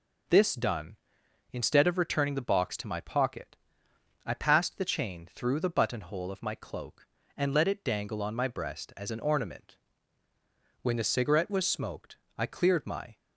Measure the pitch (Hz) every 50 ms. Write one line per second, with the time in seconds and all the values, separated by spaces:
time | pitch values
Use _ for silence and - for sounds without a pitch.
0 | _ _ _ _ _ _ - 190 214 - - 120 117 104 90 78 80 82 101 _
1 | _ _ _ _ _ _ _ _ _ _ - 123 117 - - 143 151 180 175 180
2 | 170 - - 160 143 143 143 135 123 - 101 92 90 - - - - 107 87 85
3 | - - - 143 135 123 - - - _ - _ _ _ _ _ _ _ _ _
4 | _ _ _ _ _ 120 120 - - 147 147 165 180 - _ - 190 - - -
5 | 131 101 90 82 87 - _ - 123 123 131 156 160 175 - - 117 - - 107
6 | 92 87 101 92 90 92 95 - - 110 110 _ - - - 90 73 - _ _
7 | - _ _ _ _ _ _ - 143 143 139 147 165 190 202 - _ 131 110 104
8 | 104 104 113 107 104 104 110 117 127 131 120 90 82 71 71 - - - - -
9 | 104 104 113 113 - 147 151 143 117 90 - - _ - - _ _ _ _ _
10 | _ _ _ _ _ _ _ _ _ _ _ _ _ _ _ _ _ 123 120 117
11 | 110 - - 131 127 143 147 156 170 - 208 190 180 - - - 127 95 78 -
12 | - _ - _ _ _ _ - 113 - - - 175 185 185 156 - 104 85 73
13 | - - - _ _ _ _